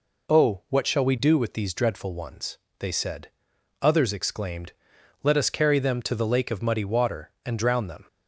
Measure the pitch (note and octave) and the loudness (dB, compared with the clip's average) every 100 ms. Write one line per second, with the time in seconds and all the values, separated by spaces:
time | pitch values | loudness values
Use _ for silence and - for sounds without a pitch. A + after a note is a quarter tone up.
0 | _ _ - D#3 C3 G2 _ C3 - D3 | _ _ 2 4 4 0 _ -2 0 0
1 | C3 B2+ C#3 D#3+ A2+ - G2+ - A#2 G2+ | 2 2 4 4 2 -2 -4 0 0 0
2 | G2 F2 D2+ - - - _ _ G2 - | -8 -6 -10 -10 -12 -12 _ _ -6 -4
3 | F#2 D2+ - _ _ _ _ _ D3 D#3 | -6 -8 -14 _ _ _ _ _ 2 4
4 | A#2 G2+ - - F#2+ E2+ E2+ _ _ _ | 0 -2 -6 -4 -6 -6 -10 _ _ _
5 | _ _ C#3+ D3 - - D3+ C#3+ C3 B2 | _ _ 0 0 0 0 2 4 2 -2
6 | - A2 A2 B2 B2+ G2 A#2 A2 G2 A2+ | -2 -2 2 0 0 -2 -2 -2 0 0
7 | A#2+ D#2 - _ - A2+ A#2 B2 F#2+ D#2 | 0 -4 -12 _ -6 0 0 0 -2 -10
8 | - _ | -18 _